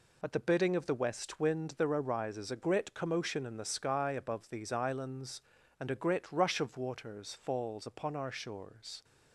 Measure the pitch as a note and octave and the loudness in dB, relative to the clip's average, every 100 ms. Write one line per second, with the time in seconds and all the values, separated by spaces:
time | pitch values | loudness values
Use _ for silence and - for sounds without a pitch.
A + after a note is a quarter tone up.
0 | _ - D#3 D3+ - F3 F#3 F3+ - B2 | _ -8 -2 0 4 6 6 4 2 2
1 | B2 - - - D#3 D#3+ D#3+ C3+ D#3 D3 | 2 0 -10 2 4 4 -2 2 4 4
2 | C3 A#2 A2 G#2 G2+ A#2+ E3 F#3+ - - | 2 0 0 -4 -6 -2 2 2 2 -4
3 | E3+ E3 E3+ D#3 B2 A2 G#2+ - C#3 C3+ | 0 2 0 -2 -4 -6 -4 -2 0 2
4 | C#3 C3+ A#2 A2+ - A2+ G#2+ A#2+ C3 C3+ | 2 0 -2 -4 -4 -8 -2 0 0 0
5 | C3 C3 C3 - _ _ _ _ C3 C3 | -4 -8 -10 -12 _ _ _ _ -4 0
6 | E3 F3+ - D3 F3+ - C#3 B2+ B2+ B2 | 2 0 0 2 2 2 -2 -2 -6 -6
7 | A#2 G#2 G2 - - B2+ A#2 G#2+ A#2 - | -10 -10 -10 -8 -2 -2 -2 -6 -10 -6
8 | D3+ D3 C3+ - B2+ G2+ F#2+ A2 - - | -6 -4 -6 -6 -8 -8 -12 -14 -14 -14
9 | _ _ _ | _ _ _